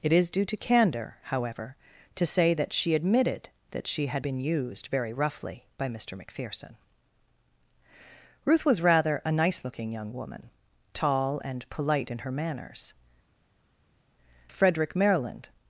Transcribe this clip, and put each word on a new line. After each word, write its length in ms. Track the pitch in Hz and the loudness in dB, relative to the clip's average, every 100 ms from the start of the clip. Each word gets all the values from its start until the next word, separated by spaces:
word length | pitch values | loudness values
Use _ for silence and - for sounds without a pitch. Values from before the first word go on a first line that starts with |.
It 100 | 156 | 4
is 200 | 170 175 | 4 4
due 140 | 190 | 0
to 120 | 202 208 | -2 -4
candor, 600 | - 240 208 117 113 - | 2 4 4 0 -8 -14
however, 520 | - 131 120 - 113 - _ - _ | -4 -2 -2 -6 -10 -12 _ -20 _
to 100 | - | 0
say 280 | 175 - 170 | 2 4 4
that 200 | 156 - | 2 0
she 220 | - 170 | 0 2
admitted 540 | 156 175 233 202 107 - _ _ | 2 4 2 2 -2 -10 _ _
that 160 | - - | -8 -4
she 200 | - 143 | -4 -2
had 180 | 135 | -2
been 180 | 139 131 | -4 -4
used 480 | 135 165 123 98 - | -2 -2 -2 -4 -2
very 260 | 135 117 | -2 -2
roughly 500 | 123 147 - 95 120 _ - | -2 -2 -2 -12 -12 _ -6
by 100 | 135 | -6
Mister 300 | 113 - 95 | -4 -8 -8
McPherson. 580 | - - 117 - - 117 _ _ _ _ _ _ _ _ _ _ _ - - - - _ | -12 -10 -6 -8 -10 -16 _ _ _ _ _ _ _ _ _ _ _ -20 -20 -20 -20 _
Ruth 220 | - 320 302 | 2 4 4
was 160 | 190 | 4
rather 400 | 175 165 156 151 | 6 4 4 0
a 80 | - | 0
nice 320 | 156 170 - | 2 2 0
looking 280 | 127 - 113 | -6 -6 -6
young 220 | 113 107 | -6 -8
woman, 360 | 123 - - - _ _ _ _ | -8 -10 -12 -16 _ _ _ _
tall, 460 | - 151 135 135 147 | -2 0 2 0 -2
and 260 | 139 127 - | -6 -8 -8
polite 400 | - 143 147 - | -4 0 0 -2
in 100 | 120 | -6
her 120 | 131 | -6
manners. 600 | 135 165 135 - - - - _ _ _ _ _ _ _ _ _ _ _ _ _ - - | -4 -4 -6 -8 -6 -6 -8 _ _ _ _ _ _ _ _ _ _ _ _ _ -20 -20
Frederick, 480 | - 190 160 156 | 2 2 4 -2
Maryland. 560 | 180 202 175 123 - - _ | 2 4 2 0 -10 -18 _